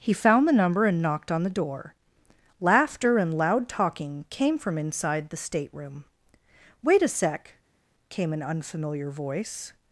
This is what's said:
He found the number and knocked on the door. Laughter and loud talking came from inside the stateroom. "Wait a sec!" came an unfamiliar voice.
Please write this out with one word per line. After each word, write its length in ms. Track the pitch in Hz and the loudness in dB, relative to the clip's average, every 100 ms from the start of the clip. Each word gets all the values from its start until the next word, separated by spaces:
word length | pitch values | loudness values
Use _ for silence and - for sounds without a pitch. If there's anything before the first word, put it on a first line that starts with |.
He 100 | - | 0
found 340 | 196 226 233 311 | 2 4 6 6
the 60 | |
number 320 | 262 180 175 | 4 4 4
and 140 | 214 170 | 2 2
knocked 320 | 165 151 - | 0 -2 -2
on 120 | 165 | -2
the 60 | 185 | -2
door. 440 | 185 151 135 - _ _ _ _ _ _ _ | -2 -4 -6 -14 _ _ _ _ _ _ _
Laughter 600 | 175 220 294 - 240 240 | 4 4 4 0 2 4
and 180 | 170 160 | 2 2
loud 320 | 160 233 240 | 2 2 -2
talking 560 | - 180 - 147 143 - | -2 -2 -2 -10 -10 -12
came 260 | - 277 311 | -2 0 0
from 220 | 208 156 | -2 -4
inside 500 | 151 151 156 151 151 | -4 -4 -2 -4 -6
the 80 | 160 | -12
stateroom. 680 | - 160 143 147 143 139 135 _ _ _ _ _ - _ | -6 -6 -6 -12 -14 -14 -18 _ _ _ _ _ -20 _
"Wait 200 | 277 392 | 4 4
a 40 | 320 | 4
sec!" 440 | - 170 156 - _ _ _ _ _ _ | 2 -2 -2 -12 _ _ _ _ _ _
came 240 | - 170 | -4 -4
an 80 | 156 | -2
unfamiliar 680 | 139 160 - 165 151 147 143 | -4 -6 -6 -6 -6 -6 -8
voice. 640 | 143 139 147 220 - - _ _ | -8 -6 -6 -8 -12 -16 _ _